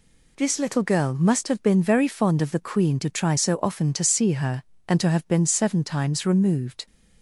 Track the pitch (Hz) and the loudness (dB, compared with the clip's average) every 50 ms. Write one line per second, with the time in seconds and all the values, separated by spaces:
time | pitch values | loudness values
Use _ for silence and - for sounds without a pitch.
0 | _ _ _ _ _ _ _ - 269 277 - - 285 247 - 254 202 - 196 175 | _ _ _ _ _ _ _ -4 -2 -2 -2 -2 -4 -2 0 -2 0 2 0 0
1 | 147 135 131 135 165 196 240 - - - 262 208 - 208 190 190 170 185 220 247 | 2 0 0 2 2 2 2 2 0 -4 -6 0 2 2 2 4 4 2 2 2
2 | 277 277 - - 226 190 165 151 156 147 - 165 _ - - 208 185 156 139 135 | 2 0 -2 0 0 0 2 0 0 -2 -2 -6 _ -2 -2 0 2 2 0 0
3 | - 151 _ - - 170 151 143 - - 175 - - 196 - - 165 147 143 - | -4 -4 _ -2 -2 0 0 0 0 -2 -2 -2 -2 -4 -2 -2 -2 -2 -2 -2
4 | 170 - - - 233 202 151 135 143 131 127 131 - - - - _ - 180 170 | -2 -2 0 0 0 0 0 0 -2 -4 -4 -6 -8 -14 -20 -20 _ -2 0 0
5 | - 170 160 170 - _ 170 165 170 160 - - 220 214 - 170 151 - - 143 | 2 2 0 0 0 _ 0 2 2 2 0 0 0 0 0 -2 -2 -2 -4 -2
6 | 139 139 151 - - 185 185 190 196 196 170 139 123 123 - - - _ _ _ | -2 -2 -2 -2 0 0 2 2 2 2 0 0 -4 -6 -10 -14 -20 _ _ _
7 | _ _ _ _ | _ _ _ _